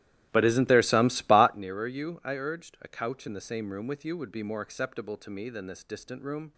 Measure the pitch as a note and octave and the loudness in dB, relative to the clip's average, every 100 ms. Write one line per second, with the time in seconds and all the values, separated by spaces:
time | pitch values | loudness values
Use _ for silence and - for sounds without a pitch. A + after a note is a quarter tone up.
0 | _ _ _ A2+ A2 A#2 C3 B2 - A2+ | _ _ _ 4 4 2 6 6 6 4
1 | B2 - - G#2+ A#2 G#2 F#2+ G2 A#2 C3 | 4 0 6 8 8 2 -10 -8 -8 -8
2 | D#3 E3+ B2+ C3+ C#3 E3 - _ - - | -10 -10 -10 -8 -8 -10 -16 _ -18 -8
3 | A#2 C3+ - G2+ - A#2 G#2 G2 A#2+ C#3+ | -8 -8 -10 -12 -8 -8 -6 -8 -8 -8
4 | D#3 F3 A#2+ A2 G#2 A2 G2+ - C3 - | -8 -10 -8 -8 -8 -8 -10 -8 -8 -8
5 | G#2 G#2 - G2 A#2 A2+ F#2 F2+ - G#2+ | -10 -12 -10 -12 -10 -10 -12 -14 -12 -14
6 | - B2+ C3+ D3+ D#3 | -12 -12 -10 -10 -12